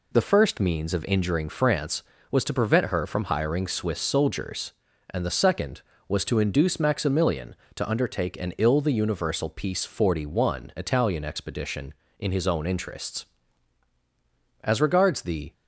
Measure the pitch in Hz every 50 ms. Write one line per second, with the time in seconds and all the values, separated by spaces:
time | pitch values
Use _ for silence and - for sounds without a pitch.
0 | _ _ - 120 - - - 208 214 208 - - 101 90 82 78 78 80 87 82
1 | - - 98 95 87 87 85 80 78 78 - - 131 127 98 73 76 82 - -
2 | _ _ _ _ _ _ - 135 - - 131 - 117 107 143 175 - - 95 82
3 | 76 - - 110 104 - 80 73 78 78 82 90 95 85 - - - 87 76 -
4 | - - - 139 147 135 - - 50 50 - - - - _ _ _ _ _ _
5 | _ - - 92 87 87 - - - 185 180 - 78 67 69 - _ _ _ _
6 | _ _ 104 98 - - 120 110 107 104 92 135 170 185 - - 156 151 147 -
7 | - 143 135 151 170 123 80 67 120 117 - _ _ _ - - 101 - 110 113
8 | 127 - - - 90 92 - - 90 90 - - 107 117 131 147 139 151 131 107
9 | 107 107 104 - 85 80 78 - 82 80 - - - 95 92 - - - - -
10 | 110 95 87 80 76 73 80 107 131 110 69 65 - - - 78 92 - 131 127
11 | 123 107 90 78 73 73 - - - 78 73 80 73 - - 73 69 73 - _
12 | _ _ _ _ 101 98 92 95 82 92 87 78 76 90 92 90 - - - -
13 | - - - - - _ _ _ _ _ _ _ _ _ _ _ _ _ _ _
14 | _ _ _ _ _ _ _ _ _ _ _ _ - 110 110 107 147 147 175 180
15 | 196 190 139 - - 90 82 76 73 69 _ _ _